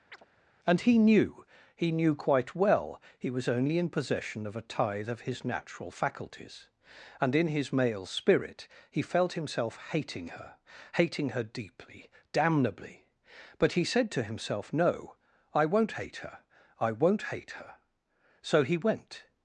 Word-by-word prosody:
And 175 0 +4
he 240 -1 +6
knew, 220 -2 +5 0.3
he 170 -1 0
knew 160 -1 +3
quite 135 -2 +1
well 195 +4 +2 0.2
he - - -4
was 125 0 -4
only 140 +7 +2
in 175 -1 0
possession 125 -7 -4
of 105 - -9
a 115 - -7
tithe 105 +1 -3
of 120 -1 -6
his 130 -1 -7
natural 125 - -6
faculties. - - -7 0.5
And 140 0 +2
in 165 +2 +4
his 145 -4 -2
male 115 -8 +1
spirit - - +1 0.2
he - - -1
felt 175 0 +1
himself 140 -9 -5
hating - - -4
her: - - -15 0.4
hating 165 -5 +1
her 120 - -2
deeply, 110 -3 -14 0.2
damnably. 150 -6 0 0.5
But - - +4
he 175 - +2
said 240 +2 +2
to 135 - -1
himself: 110 -1 -6
"No, - - +1 0.4
I 150 - +5
won't 215 +6 +2
hate - - -8
her. - - -12 0.4
I 115 - +1
won't 170 - +2
hate - - -9
her." - - -14 0.7
So 160 -4 +4
he 175 +5 +1
went 220 +6 -3
150 Hz, 155 wpm, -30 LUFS, 120-175 Hz, 0.7 s, he